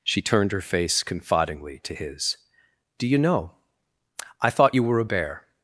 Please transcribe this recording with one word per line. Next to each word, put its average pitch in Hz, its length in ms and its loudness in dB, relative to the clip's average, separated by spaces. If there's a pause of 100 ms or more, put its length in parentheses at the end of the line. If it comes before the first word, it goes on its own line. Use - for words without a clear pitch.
She - 180 -2
turned 101 300 2
her 98 100 -4
face 87 420 0
confidingly 78 760 -4
to - 140 -12
his. - 460 -8 (640)
"Do 120 80 -2
you 139 120 2
know, 143 380 0 (840)
I 117 80 4
thought 131 280 4
you 127 80 4
were 117 160 2
a 113 60 0
bear." 87 440 -4 (160)